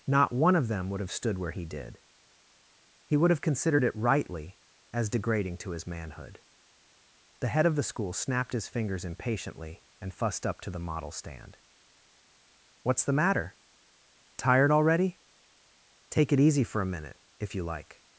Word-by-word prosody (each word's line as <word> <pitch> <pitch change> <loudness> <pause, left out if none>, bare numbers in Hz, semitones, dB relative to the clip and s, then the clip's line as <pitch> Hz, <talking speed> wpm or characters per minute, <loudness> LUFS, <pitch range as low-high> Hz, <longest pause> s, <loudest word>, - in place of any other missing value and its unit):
Not 140 -1 +4
one 165 +9 +5
of 150 -9 +2
them 95 -4 -3
would 100 0 -4
have 95 -3 -5
stood 110 -5 -2
where 90 -2 -4
he 85 0 -8
did. 75 -5 -11 1.1
He 150 - +2
would 170 +4 +5
have 170 -4 +3
considered 145 -1 +2
it 120 - +2
rightly 110 - 0 0.3
as 120 -2 -1
degrading 105 -5 -1
to 95 -2 -8
his 85 -1 -8
manhood. 85 -3 -11 1.0
The 125 - -1
head 155 +6 +3
of 165 -3 +3
the 145 - +2
school 105 -8 -4
snapped 125 +4 -1
his 120 -4 -3
fingers 100 -6 -4
impatiently 85 -3 -7 0.2
and 95 -1 -9
fussed - - -2
up - - -3
to - - -8
the 90 - -7
model 80 -1 -7
stand. - - -12 1.2
"What's 130 +1 +2
the 140 - 0
matter? 175 +8 +2 0.8
Tired 130 +3 +5
already? 165 +4 +4 0.9
Take 150 -2 +2
it 140 - +5
easy 145 -2 +6
for 110 -2 -2
a 95 -1 -3
minute, 75 -5 -10 0.2
if 105 0 -7
you 95 -3 -4
like." 85 -2 -9
115 Hz, 170 wpm, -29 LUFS, 90-140 Hz, 1.2 s, easy